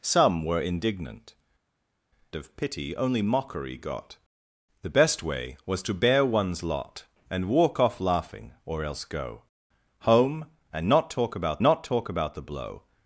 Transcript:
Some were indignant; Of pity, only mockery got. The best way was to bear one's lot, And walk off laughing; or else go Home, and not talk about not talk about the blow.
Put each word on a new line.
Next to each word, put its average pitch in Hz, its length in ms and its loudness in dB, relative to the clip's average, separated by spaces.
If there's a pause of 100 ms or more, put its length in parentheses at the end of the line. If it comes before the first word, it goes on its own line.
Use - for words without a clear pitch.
Some 104 400 4
were 85 160 0
indignant; 87 760 -4 (1000)
Of 76 220 -12
pity, 76 400 -6
only 127 240 0
mockery 101 560 -2
got. - 400 -10 (640)
The - 80 -8
best 143 340 4
way 65 440 -6
was 92 160 -2
to 107 100 -4
bear 123 320 4
one's 98 380 0
lot, 78 420 -6 (240)
And 92 220 -2
walk 160 280 4
off 120 220 2
laughing; 87 520 -2 (120)
or 78 180 -4
else 73 220 -6
go 64 380 -8 (580)
Home, 135 460 4 (260)
and 80 160 -2
not 160 220 4
talk 117 240 -2
about 82 280 -4
not 156 220 4
talk 120 240 -2
about 82 260 -4
the 78 80 -10
blow. 62 420 -10 (220)